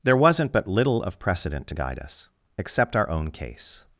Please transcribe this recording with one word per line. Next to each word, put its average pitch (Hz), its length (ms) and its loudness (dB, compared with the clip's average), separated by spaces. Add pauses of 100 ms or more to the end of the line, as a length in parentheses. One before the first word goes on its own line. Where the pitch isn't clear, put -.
There 127 140 6
wasn't 156 340 4
but - 160 0
little 113 360 2
of - 160 -8
precedent 78 480 -2
to 76 80 -8
guide 65 260 -4
us, - 320 -12 (280)
except - 380 0
our 107 120 2
own 78 220 -2
case. - 560 -12 (140)